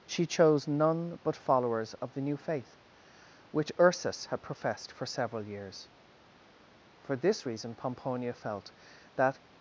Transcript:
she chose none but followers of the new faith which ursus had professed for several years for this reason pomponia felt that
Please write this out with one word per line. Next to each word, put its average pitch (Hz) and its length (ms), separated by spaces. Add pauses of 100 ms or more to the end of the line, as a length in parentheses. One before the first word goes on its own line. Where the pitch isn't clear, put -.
she - 200
chose 156 420
none 160 560
but 156 120
followers 120 600
of - 180
the 139 80
new 143 160
faith 147 400 (720)
which 151 280
ursus 175 480
had - 140
professed - 500
for - 140
several 113 400
years 101 440 (1080)
for - 160
this 175 320
reason 113 300
pomponia 123 640
felt 104 380 (420)
that 135 260 (200)